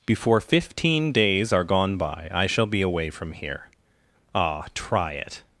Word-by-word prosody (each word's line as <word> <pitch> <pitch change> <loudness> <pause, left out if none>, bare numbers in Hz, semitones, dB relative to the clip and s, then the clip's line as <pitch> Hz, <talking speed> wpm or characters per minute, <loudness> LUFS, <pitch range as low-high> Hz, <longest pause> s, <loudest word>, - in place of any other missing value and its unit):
Before 115 -1 +3
fifteen 160 0 +1
days 105 -2 +3
are 90 - +4
gone 95 +2 +1
by 80 -3 -5
I 90 +2 +1
shall 115 +4 +2
be 105 -2 -1
away 85 -4 -1
from 80 0 -10
here.' - - -9 0.6
Ah, 75 -1 -1
try - - -2
it!" - - -9
95 Hz, 160 wpm, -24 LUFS, 90-115 Hz, 0.6 s, are